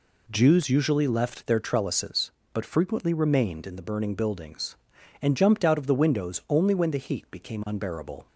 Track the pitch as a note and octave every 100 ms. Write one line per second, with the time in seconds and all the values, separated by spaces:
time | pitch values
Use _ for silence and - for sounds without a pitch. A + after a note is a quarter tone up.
0 | _ _ - G#2 B2+ F3 D#3 C3+ C#3 D3
1 | C#3+ A#2 A#2+ - - A2+ - A#2 G2 -
2 | - - - _ _ - - D#3 F3+ A3
3 | E3+ E3 D#3 C#3+ G#2+ D#2+ F#2+ F2+ F2 G#2+
4 | G#2+ G2 A2 F#2+ D#2 - - - _ _
5 | - - C#3+ C3+ G3 G#3+ E3 D#3 C3 C3+
6 | D#3+ A2 F2+ F#2 - D3 G3 G3 E3 C#3+
7 | - C3 _ F#2 - A2 G#2 G#2 G2 E2
8 | D2 C#2+ -